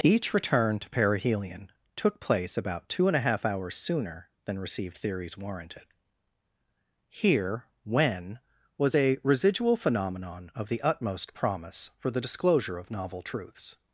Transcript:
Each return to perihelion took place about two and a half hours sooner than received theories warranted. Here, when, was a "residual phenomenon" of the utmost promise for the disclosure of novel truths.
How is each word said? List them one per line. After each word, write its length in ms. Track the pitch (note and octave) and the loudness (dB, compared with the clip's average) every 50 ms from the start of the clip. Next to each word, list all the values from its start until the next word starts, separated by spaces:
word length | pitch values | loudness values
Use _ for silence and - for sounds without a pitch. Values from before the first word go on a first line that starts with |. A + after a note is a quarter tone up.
| - | 6
Each 300 | D3 G#3 A#3 - - - | 6 4 4 2 0 -2
return 460 | G3+ - - - B2 A2+ A2 G#2+ G#2 | -2 0 2 2 4 4 2 0 -2
to 100 | - - | -4 -4
perihelion 800 | - B2+ G#2+ G2+ G#2 G2 - B2 A2 G2+ G2+ F#2 F#2 F2 G2+ - _ _ _ _ _ | 0 2 4 4 2 2 0 0 0 0 -2 -6 -10 -14 -14 -16 _ _ _ _ _
took 240 | - - G#3 - - | 0 0 0 0 -2
place 380 | - - B2+ F#2+ F2+ F#2 - | 0 0 2 2 2 -2 -4
about 320 | - F#2+ G2 F2 E2+ _ _ | -4 -2 -2 -6 -6 _ _
two 180 | - - F3+ | 0 2 2
and 80 | F#3+ E3+ | 2 2
a 40 | C#3 | 2
half 260 | A#2 C3+ A2+ G2+ - | 2 2 0 0 0
hours 300 | A2 G2+ F#2+ F#2 F2+ - | -2 -2 -2 -4 -6 -6
sooner 540 | - - - E3+ D#3 A2+ E2+ D#2+ E2+ - _ _ _ _ | -4 -2 -2 0 -2 -2 -4 -8 -10 -16 _ _ _ _
than 120 | - G2+ | -8 -6
received 400 | G2 F#2+ F2+ - - G2 F2+ E2+ | -4 -4 -4 -4 -4 -6 -6 -8
theories 400 | - - G#2+ F#2+ F#2 F2+ E2+ - | -4 -4 -4 -4 -4 -6 -6 -8
warranted. 460 | F#2+ G2 G2+ G2 F2+ E2 E2 - - - _ _ _ _ _ _ _ _ _ _ _ _ _ _ _ _ _ _ _ _ _ _ _ _ | -8 -8 -8 -8 -8 -10 -12 -16 -18 -18 _ _ _ _ _ _ _ _ _ _ _ _ _ _ _ _ _ _ _ _ _ _ _ _
Here, 580 | _ - - - G#3 D3+ G#2+ F#2 F#2 G#2+ A#2+ - _ _ _ _ | _ -8 0 4 4 4 4 2 -2 -4 -6 -8 _ _ _ _
when, 560 | G#2+ A2 C3+ D#3 C3 G2 F2+ F2 F#2 G#2+ - _ _ _ _ _ _ _ - | 0 2 4 4 2 0 -2 -8 -12 -12 -14 _ _ _ _ _ _ _ 0
was 160 | C#3+ C#3 - | 2 4 4
a 240 | D3 C#3 C3+ C3 - | 4 4 4 2 2
"residual 540 | - C3+ C#3 C3 - G3 F#3+ - A#3+ A#3 A#3+ | 2 2 4 6 4 2 2 4 2 2 2
phenomenon" 760 | A3 - D#3+ A#2+ G#2 F#2+ F#2+ F#2 F#2 F2+ F2+ E2+ F2+ F2+ F2 _ | 2 2 0 2 2 0 -2 -4 -6 -8 -10 -12 -12 -14 -12 _
of 160 | B2 G#2+ G2+ | -8 -4 -4
the 100 | A#2 A2+ | -4 0
utmost 540 | - C#3+ G#2+ - B2 G#2 F#2+ F2 - - _ | 0 0 0 0 -2 -4 -2 -4 -6 -8 _
promise 560 | - - A2 G2 F2 E2 E2+ - - - - _ _ | 0 0 0 0 -2 -6 -6 -6 -6 -6 -6 _ _
for 120 | - C3 | -4 -2
the 120 | A#2 B2 | -2 0
disclosure 560 | A#2 - - - - F3+ E3+ C#3 G#2+ - F2+ F2 | -2 -2 -4 2 4 4 4 4 2 0 -6 -6
of 120 | F2 - | -6 -6
novel 320 | A2+ G2+ F#2 F2+ F#2 F2+ | -6 -6 -6 -6 -6 -8
truths. 540 | - - - A2 F2+ - _ - - - - _ _ _ | -8 -6 -8 -8 -8 -10 _ -12 -10 -10 -10 _ _ _